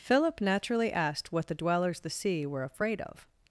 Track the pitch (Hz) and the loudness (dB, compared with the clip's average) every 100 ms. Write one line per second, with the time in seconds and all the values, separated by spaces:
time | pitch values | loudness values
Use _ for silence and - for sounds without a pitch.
0 | - 262 320 320 202 196 - 233 226 - | 4 4 4 2 0 0 0 0 0 0
1 | 151 147 - 165 160 160 165 175 180 165 | 0 -2 -2 -4 -2 -2 2 2 2 -2
2 | 160 - 202 170 143 139 131 - 214 214 | -6 -2 0 0 -2 -4 -6 -2 -2 -2
3 | - - - _ _ | -8 -12 -20 _ _